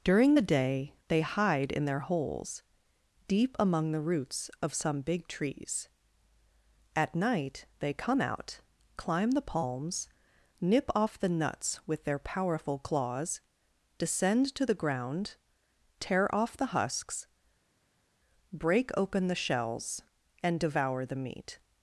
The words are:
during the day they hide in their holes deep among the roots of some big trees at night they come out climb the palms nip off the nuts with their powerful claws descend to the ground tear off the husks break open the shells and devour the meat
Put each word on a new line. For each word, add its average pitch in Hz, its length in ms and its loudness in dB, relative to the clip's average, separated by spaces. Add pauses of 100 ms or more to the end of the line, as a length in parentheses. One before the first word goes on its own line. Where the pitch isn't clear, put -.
during 240 320 8
the 294 100 8
day 135 520 0 (140)
they 160 140 4
hide 151 500 2
in 147 120 0
their 143 160 0
holes 139 640 -4 (640)
deep 226 320 2
among 160 320 2
the 156 100 -2
roots 151 480 -2 (140)
of 160 120 -4
some 143 260 -2
big 170 260 -4
trees - 640 -8 (1040)
at 156 220 0
night 165 500 -2 (140)
they 147 120 -2
come 254 280 -2
out - 400 -6 (340)
climb 196 380 0
the 277 100 0
palms 143 680 -4 (520)
nip 214 340 4
off 214 240 0
the 190 100 0
nuts - 560 -2
with 156 200 -4
their 143 140 -2
powerful 160 600 -2
claws 135 600 -2 (580)
descend 214 560 2
to 277 100 0
the 220 100 2
ground 139 600 -2 (640)
tear 190 340 2
off 214 240 0
the 269 100 0
husks - 600 -2 (1300)
break 180 420 2
open 190 320 2
the 180 80 0
shells 117 680 -4 (400)
and 170 200 0
devour 135 440 0
the 131 120 -6
meat - 420 -10 (240)